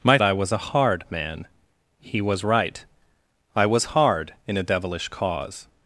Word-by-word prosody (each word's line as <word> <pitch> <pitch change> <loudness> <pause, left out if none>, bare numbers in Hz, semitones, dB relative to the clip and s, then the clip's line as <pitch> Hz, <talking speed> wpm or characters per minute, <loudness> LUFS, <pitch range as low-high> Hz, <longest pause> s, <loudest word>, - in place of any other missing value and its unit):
My 130 +3 +8
I 100 - +6
was 95 -1 -1
a - - +2
hard 125 - +1
man. 80 -1 -6 0.5
He 110 - -4
was 100 -1 -1
right. 110 0 +1 0.7
I 100 - +4
was 115 +2 +3
hard 155 -1 +2
in 105 - -3
a 95 - 0
devilish 90 -2 -2
cause. - - -5
100 Hz, 165 wpm, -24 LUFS, 90-115 Hz, 0.7 s, My